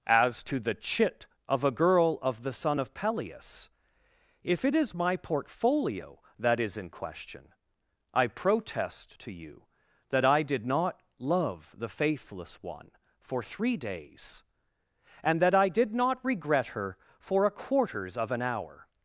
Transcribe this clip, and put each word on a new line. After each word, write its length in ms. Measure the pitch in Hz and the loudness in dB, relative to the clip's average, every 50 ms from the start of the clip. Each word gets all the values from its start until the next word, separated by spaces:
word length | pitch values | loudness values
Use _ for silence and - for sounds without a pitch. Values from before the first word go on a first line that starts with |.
| _ | _
As 380 | - 113 113 120 123 117 - - | 6 6 6 6 4 2 -4 -6
to 160 | - 143 131 | -4 -4 -2
the 140 | 101 117 101 | 0 -2 -2
chit 540 | - - - - - 226 - - _ - _ _ _ _ | -2 -4 -6 2 2 2 2 0 _ -20 _ _ _ _
of 160 | - 135 123 131 | -2 0 2 2
a 80 | 139 | 0
girl 480 | 120 113 165 180 185 180 165 165 156 - | 2 4 4 6 6 6 6 4 2 0
of 220 | - 131 123 113 120 | -2 -2 -2 -2 -6
the 100 | 135 | -8
son 280 | 127 - - 156 147 143 | -8 -2 -2 0 0 0
of 160 | 131 - _ | -2 -4 _
Peleus, 760 | - 202 214 233 202 117 87 73 117 - - - - - - _ _ _ _ _ _ _ _ _ _ _ _ _ _ _ | -4 -2 -2 -2 -2 -6 -8 -10 -14 -18 -16 -16 -16 -18 -18 _ _ _ _ _ _ _ _ _ _ _ _ _ _ _
if 200 | - 175 - - | -2 0 2 2
it 120 | 269 240 | 2 2
is 180 | 320 302 - - | 2 0 0 -2
my 220 | 170 175 180 185 | -2 0 0 0
portfolio 1040 | 180 - - 165 143 - - - - - 240 294 302 262 151 107 90 73 71 71 _ _ _ _ - | -2 -4 -2 -4 -4 -4 -6 -6 0 2 2 2 2 0 -2 -4 -4 -8 -12 -18 _ _ _ _ 0
that 220 | 107 120 117 113 | 2 2 4 4
is 180 | 117 104 90 107 | 2 -2 -2 -6
in 120 | 92 85 | -8 -10
question, 640 | - - 92 80 73 - - - - - 67 - _ _ _ _ _ _ _ _ _ _ _ _ - | -8 -8 -8 -8 -8 -12 -16 -16 -16 -18 -18 -20 _ _ _ _ _ _ _ _ _ _ _ _ 0
I 140 | 123 127 117 | 2 2 2
protest 920 | - - - 185 214 226 220 - - 123 95 87 - - - _ - _ | -2 0 2 2 2 2 0 -4 -4 -4 -4 -4 -6 -14 -20 _ -20 _
to 120 | - - | -12 -12
you 340 | 95 82 80 76 73 - _ _ _ _ _ _ _ _ _ _ | -10 -10 -12 -14 -14 -18 _ _ _ _ _ _ _ _ _ _
that 160 | - 131 127 | 0 4 4
I 180 | 131 143 151 156 | 6 4 4 2
did 220 | 139 143 117 104 | 0 -2 -2 0
not 360 | 123 135 151 175 185 - _ _ _ _ | 0 0 0 0 -2 -4 _ _ _ _
love 560 | _ 123 135 170 185 165 120 92 80 78 - - | _ -2 0 0 0 0 -2 -4 -6 -14 -20 -8
the 120 | 98 113 107 | -8 -8 -8
faithless 720 | - - 147 156 156 131 - - 104 92 85 - - - | -2 0 0 0 0 -2 -8 -12 -12 -10 -10 -12 -14 -12
one 300 | - 90 80 71 - - _ _ _ _ _ _ | -10 -10 -10 -12 -16 -20 _ _ _ _ _ _
for 220 | _ - 135 123 | _ -6 -6 -6
three 360 | 110 - - - 214 247 247 | -6 -6 -6 -4 -2 -2 -2
days, 640 | 170 127 104 95 82 76 71 73 - - - - - _ _ _ _ _ _ _ _ _ _ _ _ _ _ - - - | -2 -4 -6 -6 -8 -10 -14 -18 -18 -18 -18 -18 -20 _ _ _ _ _ _ _ _ _ _ _ _ _ _ -20 -4 0
and 180 | 151 165 165 | 0 2 4
that 140 | 180 180 180 | 4 6 6
I 140 | 190 196 190 | 6 4 4
did 240 | 147 220 240 214 208 | 2 0 0 0 0
not 300 | 240 247 254 254 - - | 0 0 0 0 -2 -2
regret 440 | 262 254 175 147 147 151 135 120 | -2 -2 -2 0 2 2 2 2
her 300 | - - 107 98 95 95 _ _ _ _ _ | -2 -4 -6 -6 -6 -6 _ _ _ _ _
for 260 | - - 190 196 196 | -6 0 2 2 2
a 60 | 202 | 2
quarters 680 | 202 - - - 269 277 240 - - 104 95 90 90 | 0 -4 -4 0 0 0 0 0 -4 -6 -6 -6 -4
of 140 | 120 113 107 | -4 -2 -2
an 100 | 123 117 | -2 -2
hour. 460 | 123 123 120 107 85 73 71 71 - _ _ _ | 0 -2 -2 -4 -6 -8 -14 -20 -20 _ _ _